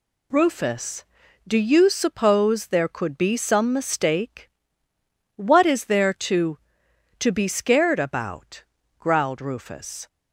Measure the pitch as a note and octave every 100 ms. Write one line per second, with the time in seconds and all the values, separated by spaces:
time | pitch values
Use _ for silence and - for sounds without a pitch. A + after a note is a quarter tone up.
0 | _ _ _ C#4+ E4 - C3 A#2+ - -
1 | _ _ _ _ - A3 G#3+ D#4 F#4+ -
2 | E4 - G#3+ G3+ G#3 A3+ - F3+ E3 -
3 | E3+ C#3 F#3 A#3 - G#3 A#3 C4 - -
4 | E3+ D#3+ A3+ - _ _ _ _ _ _
5 | _ _ _ - G3+ E4 F4 C4 - G3+
6 | G3 F#3+ - F3+ E3 D3+ _ _ _ _
7 | _ _ B3 G3+ G3 - - C4+ E4+ B3
8 | C#3 C3 A2 D#2+ _ - _ _ _ _
9 | E3 D#3+ C3+ C3 C3+ B2+ - C#2+ - -
10 | - _ _